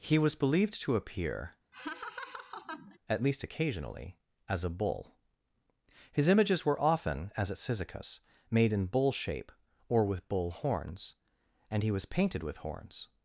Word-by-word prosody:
He 155 - +5
was 155 -1 +5
believed 165 +9 +3
to - - +1
appear, - - -4 1.6
at 110 +2 0
least 140 0 +2
occasionally, 160 -4 -4 0.3
as 95 -2 0
a 90 - -1
bull. 85 - -3 1.0
His 145 +1 +3
images 195 -2 +6
were 145 -1 +3
often, 100 - +2
as 100 -2 +1
at 95 - -4
Cyzicus, 115 -9 0 0.3
made 115 -1 +5
in 100 -3 +1
bull 130 +8 +3
shape, - - -4 0.4
or 115 -3 +5
with 100 -1 -3
bull 90 -3 0
horns; 85 - -3 0.6
and 105 -1 0
he 110 0 +1
was 100 0 0
painted 190 +1 0
with - - -6
horns. - - -7
120 Hz, 145 wpm, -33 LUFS, 100-155 Hz, 1.6 s, images